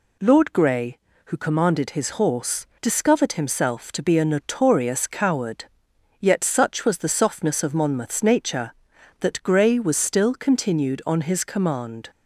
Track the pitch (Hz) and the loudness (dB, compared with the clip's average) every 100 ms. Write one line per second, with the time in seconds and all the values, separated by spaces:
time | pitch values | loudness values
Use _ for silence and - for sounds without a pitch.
0 | _ _ 202 294 302 - 151 123 120 - | _ _ 4 4 4 2 2 0 -6 -12
1 | _ _ - 151 165 156 175 165 135 156 | _ _ -10 -6 -2 2 2 2 -2 -4
2 | - - 202 123 - - - _ 240 - | -6 0 0 0 -6 -8 -10 _ -4 0
3 | - - 285 - 143 - 135 120 - - | 2 4 2 0 -4 -2 -2 -2 -10 -4
4 | 151 165 156 147 - - 262 185 120 127 | 2 2 2 0 -4 0 2 4 0 -4
5 | - - 202 147 117 110 - _ _ _ | -6 -2 -2 -2 -6 -10 -16 _ _ _
6 | _ _ 190 - - - 165 - 240 190 | _ _ 0 2 0 0 0 0 -2 -2
7 | 160 - 220 - 156 - 151 160 151 131 | -4 0 0 0 -4 -2 -2 0 0 -2
8 | 117 - 214 240 - 135 117 _ _ _ | -6 -2 2 2 0 -8 -8 _ _ _
9 | - _ 180 - - 190 220 240 196 143 | -20 _ -4 -2 0 4 4 2 0 -2
10 | - 196 214 254 - 254 - 165 135 135 | 0 2 0 0 0 0 2 0 0 -2
11 | - 165 151 180 - 208 180 131 117 113 | -2 -2 0 -4 -4 -2 -2 -2 -8 -12
12 | - _ | -16 _